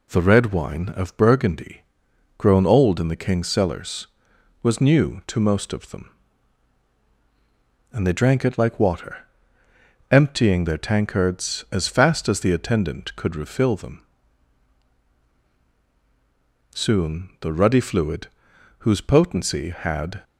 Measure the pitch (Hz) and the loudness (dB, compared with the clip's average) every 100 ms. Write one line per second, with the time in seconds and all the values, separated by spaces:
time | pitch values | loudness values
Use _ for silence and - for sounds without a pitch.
0 | _ 95 87 113 117 92 69 73 92 - | _ 0 6 4 4 -4 -6 -6 -8 -6
1 | 95 - 113 131 117 78 - - _ _ | -8 2 4 4 0 -4 -12 -20 _ _
2 | _ _ _ _ 104 95 92 123 127 85 | _ _ _ _ 4 4 6 6 4 2
3 | 82 82 - 90 82 - 92 52 - - | -4 -4 -4 -4 -2 -2 -2 -4 -10 -14
4 | - _ _ _ _ _ 120 113 135 160 | -16 _ _ _ _ _ -2 2 2 4
5 | 73 90 - - 104 101 - - - - | 2 -4 -8 -2 0 -2 -4 -12 -12 -18
6 | - _ _ _ _ _ _ _ _ _ | -18 _ _ _ _ _ _ _ _ _
7 | _ _ _ _ _ _ _ _ _ 117 | _ _ _ _ _ _ _ _ _ -4
8 | 90 90 127 131 123 - 117 - 104 87 | -2 2 2 2 0 0 -2 2 0 0
9 | - - _ _ _ _ _ _ _ _ | -12 -18 _ _ _ _ _ _ _ _
10 | _ 135 147 - 110 90 85 78 - 107 | _ 4 4 2 2 2 0 -4 -2 -2
11 | 104 101 92 90 - - - 98 - - | 0 0 -2 -2 -8 -10 -8 -6 -2 2
12 | 143 160 - 101 98 85 - 113 85 64 | 2 2 -2 -2 0 -2 -2 -2 -2 -6
13 | - - 95 80 73 - 131 98 - - | -12 -6 -6 -6 -10 -2 -2 -2 -8 -18
14 | _ _ _ _ _ _ _ _ _ _ | _ _ _ _ _ _ _ _ _ _
15 | _ _ _ _ _ _ _ _ _ _ | _ _ _ _ _ _ _ _ _ _
16 | _ _ _ _ _ _ _ - - 104 | _ _ _ _ _ _ _ -6 0 0
17 | 80 78 92 _ 80 80 101 127 - 95 | 0 -6 -12 _ -6 2 4 2 0 -2
18 | 76 87 - _ _ _ _ _ 113 101 | -2 -6 -12 _ _ _ _ _ -2 -2
19 | - 143 175 92 - 78 85 82 85 78 | 2 2 2 -4 -4 -6 -8 -8 -6 -6
20 | 82 - _ | -6 -10 _